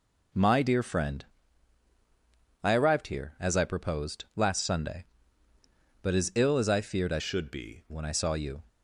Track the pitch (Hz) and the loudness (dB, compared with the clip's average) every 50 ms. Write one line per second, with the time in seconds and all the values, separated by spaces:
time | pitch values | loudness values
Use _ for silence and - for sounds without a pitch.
0 | _ _ _ _ _ _ _ 95 95 104 117 139 139 127 123 123 117 - - 90 | _ _ _ _ _ _ _ 2 4 6 6 4 4 2 2 2 0 0 -2 -2
1 | 76 71 71 65 - _ _ _ _ _ _ _ _ _ _ _ _ _ _ _ | 0 0 -4 -6 -10 _ _ _ _ _ _ _ _ _ _ _ _ _ _ _
2 | _ _ _ _ _ _ _ _ _ _ _ _ - 101 110 120 135 156 156 147 | _ _ _ _ _ _ _ _ _ _ _ _ 0 2 2 4 4 4 2 2
3 | - - 82 67 67 73 - - 90 92 85 92 82 - 92 85 - - 80 73 | 0 -6 -8 -6 -6 -10 -10 -4 -2 0 2 2 2 0 -2 -4 -4 -4 -4 -2
4 | 73 76 - - - _ _ 107 107 101 92 - - - 95 82 78 - - 87 | -4 -6 -8 -12 -16 _ _ 0 0 0 0 -2 -2 -2 -2 -2 -2 -6 -8 -10
5 | - _ _ _ _ _ _ _ _ _ _ _ _ _ _ _ _ _ _ _ | -14 _ _ _ _ _ _ _ _ _ _ _ _ _ _ _ _ _ _ _
6 | - 95 92 92 85 - - 117 123 139 147 135 110 104 104 101 104 - - 95 | -2 2 2 2 2 2 2 2 2 4 4 2 2 2 2 0 0 -2 -2 0
7 | 90 87 80 78 - - - 92 80 69 - 67 57 55 57 76 _ _ 78 78 | 0 0 0 -2 -2 -2 -4 -4 -4 -4 -10 -12 -12 -12 -16 -20 _ _ -10 -6
8 | 78 76 76 - - 82 78 80 73 69 67 73 - _ _ _ | -6 -4 -4 -2 -2 -2 -2 -2 -4 -6 -8 -10 -14 _ _ _